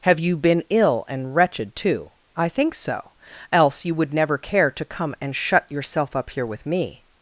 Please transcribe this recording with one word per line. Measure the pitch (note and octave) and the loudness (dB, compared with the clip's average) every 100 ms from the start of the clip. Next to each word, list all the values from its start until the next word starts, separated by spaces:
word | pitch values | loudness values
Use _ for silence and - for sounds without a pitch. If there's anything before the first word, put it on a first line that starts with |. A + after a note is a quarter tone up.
Have | F#3 D#3+ | 4 2
you | E3+ E3+ | 2 2
been | E3+ E3+ - | 2 2 2
ill | G#3+ F#3+ A#2 - | 2 4 2 -4
and | C3 C3 | -8 -2
wretched | D3 F3+ - G#2 | 2 2 0 -8
too? | - G3+ A#2 D2+ _ _ | -2 -2 -2 -6 _ _
I | - E3+ | -4 -4
think | - D#4 | 0 -2
so, | - - A2 - _ - - - | 0 -4 -6 -10 _ -20 -20 0
else | E3+ D3 - F3 | 4 4 2 -2
you | |
would | D#3+ D3+ | -2 0
never | D3+ D#3 C#3+ | 0 0 -2
care | - G3+ D3 | 0 2 2
to | - D3+ | 0 -10
come | - D#3+ - | -6 -6 -4
and | C#3 C3 | -6 -6
shut | - F#3+ - | 2 0 0
yourself | C#3+ C3+ D#3+ C#3+ C3+ | -6 -2 -2 -2 -4
up | - | -6
here | - A#2+ | -6 -6
with | G#2+ D3 | -6 -4
me!" | F3+ A2 - _ _ | -4 -4 -8 _ _